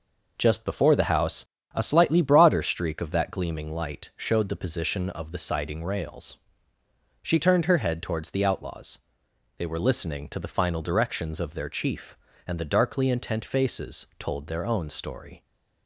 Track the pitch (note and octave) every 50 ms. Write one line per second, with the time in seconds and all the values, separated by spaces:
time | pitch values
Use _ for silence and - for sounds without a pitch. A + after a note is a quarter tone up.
0 | _ _ _ _ _ _ _ - - A#2 G#2+ - _ - - - C3 D3+ D3 G2
1 | E2+ - E2 D#2 D#2+ D#2+ - - - _ _ _ _ _ - - - - D3 E3
2 | F3 - D#3 F3 D#3 C3 C#3+ D3+ E3+ D#3 G#2 E2 D2+ - - - F2 D#2+ D#2 -
3 | - D#2+ E2 E2 D#2+ - - F#2+ F2+ E2+ D#2+ D#2 D2+ D#2 D#2 E2 E2 D2 D2 -
4 | - - _ - - - A2+ A2 G#2+ F#2+ G2+ - - F2 - E2+ D#2+ - - F#2+
5 | F#2 F#2 - - E2 D#2 E2 E2+ - - D#2+ D2 D2 D2 D2+ D#2+ E2 F2+ G2+ G2+
6 | E2 - - - - - - _ _ _ _ _ _ _ _ _ _ _ _ _
7 | _ _ _ _ _ - E3+ D#3 - F#3 F#3 F3+ D#3+ F3 F3+ D3+ G#2 F2 E2 E2
8 | - - E2+ E2 D#2+ - - G2 G2 G2 F#2+ - C#2 C2+ - - - - - -
9 | _ _ _ _ _ _ _ _ _ _ _ _ F2 D#2+ D#2+ E2 F2 B2 B2+ -
10 | - E2 D2 C#2+ D2 - - F#2 E2 - - - F2+ F2 E2+ E2 D#2+ F2 E2+ G#2
11 | B2 - - - E2+ D#2+ D#2+ D#2 E2+ D2 D2+ D2+ D2 D2 - - - C#3 - -
12 | - - - _ _ _ _ _ _ - F2 E2 E2 D2 F#2+ G#2 B2 B2 - C3+
13 | C3 C3 B2+ B2 - - A2+ A2 - - - C3+ C3+ B2+ - - D2 B1+ - -
14 | - _ _ _ - - C#2+ D2 D2 D#2+ E2 E2+ E2+ A2 A#2 G2 E2 D2+ - -
15 | - D2 B1+ G#1+ - - - - _ _ _ _ _ _ _ _ _